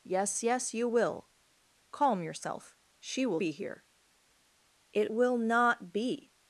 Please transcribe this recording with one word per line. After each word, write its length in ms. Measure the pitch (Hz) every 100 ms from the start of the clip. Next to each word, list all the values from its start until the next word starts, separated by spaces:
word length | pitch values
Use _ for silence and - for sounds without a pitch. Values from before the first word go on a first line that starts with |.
"Yes, 400 | - 185 202 -
yes, 300 | 226 247 247
you 140 | 226 240
will. 420 | 233 180 - _ _ _ _ _ _ _
Calm 320 | - 285 196
yourself; 540 | 160 160 156 - - _ _ _
she 260 | - -
will 160 | 262 160
be 140 | 170
here." 340 | 151 - - _ _ _ _ _ _ _ _ _ _ _
"It 200 | 208 208
will 280 | 220 247 247
not 560 | 226 233 240 - 185
be! 400 | 202 247 147 - _